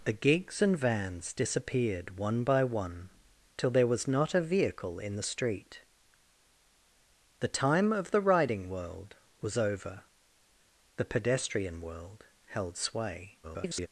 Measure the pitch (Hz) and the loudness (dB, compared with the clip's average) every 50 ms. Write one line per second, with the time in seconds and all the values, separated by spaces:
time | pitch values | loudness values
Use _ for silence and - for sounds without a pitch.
0 | - 123 110 - - 139 156 175 185 - - - 208 196 190 156 131 120 113 104 | -2 -2 -4 4 4 4 4 4 2 -6 0 2 4 4 4 4 4 2 2 2
1 | 98 95 90 85 - - - - 131 - - - - - - 127 120 110 95 87 | 0 -4 -6 -8 -10 -8 -4 -2 -2 0 -2 -4 -4 0 0 0 0 0 -2 -4
2 | 87 - 95 92 101 104 113 120 120 127 135 135 131 127 117 107 95 87 87 87 | -6 -10 -6 -4 -2 0 0 0 2 4 4 4 4 2 0 -2 -4 -4 -8 -10
3 | 90 92 - - _ _ _ _ _ _ _ - - 131 120 131 123 120 123 113 | -14 -16 -18 -20 _ _ _ _ _ _ _ -2 -2 4 4 6 6 6 4 0
4 | - 139 131 135 151 - - 185 165 160 180 196 151 101 - - - 92 85 90 | 2 0 2 2 2 2 2 0 2 2 2 2 2 0 -2 -4 -8 -8 -6 -6
5 | 101 104 101 104 101 - - - 135 117 101 92 - _ - - - _ _ _ | -6 -6 -4 -4 -4 -4 -4 -2 -2 -2 -2 -4 -8 _ -20 -20 -20 _ _ _
6 | _ _ _ _ _ _ _ _ _ _ _ _ _ _ _ _ _ _ _ _ | _ _ _ _ _ _ _ _ _ _ _ _ _ _ _ _ _ _ _ _
7 | _ _ _ _ _ _ _ _ 123 120 - - 135 139 151 180 202 214 220 202 | _ _ _ _ _ _ _ _ -4 -4 0 2 2 4 4 4 4 2 2 0
8 | 175 - - 208 196 196 185 175 151 120 113 98 92 92 95 92 87 85 87 87 | -2 0 0 2 4 6 6 6 4 2 0 -4 -4 -6 -6 -6 -6 -8 -10 -12
9 | 90 101 - - _ _ _ _ - 107 - 117 110 104 101 95 - 98 95 95 | -14 -16 -20 -20 _ _ _ _ -6 -2 0 2 2 2 0 -2 -6 -10 -12 -12
10 | - _ _ _ _ _ _ _ _ _ _ _ _ _ _ _ _ _ _ - | -18 _ _ _ _ _ _ _ _ _ _ _ _ _ _ _ _ _ _ -6
11 | - - - 123 104 120 127 135 - - - 107 98 90 82 82 82 82 82 82 | -4 0 0 0 2 2 0 0 0 -2 -2 -2 -4 -4 -6 -8 -10 -10 -10 -10
12 | 85 92 104 - - - _ _ _ - - 113 95 87 87 - - - - 113 | -12 -14 -16 -20 -20 -20 _ _ _ -8 -6 -4 -4 -4 -6 -6 -8 -6 -4 -4
13 | 113 104 85 87 92 101 - _ - 80 80 85 95 175 165 - 87 - | -4 -4 -6 -8 -12 -16 -20 _ -16 -12 -8 -8 -8 -6 -6 -6 -6 -6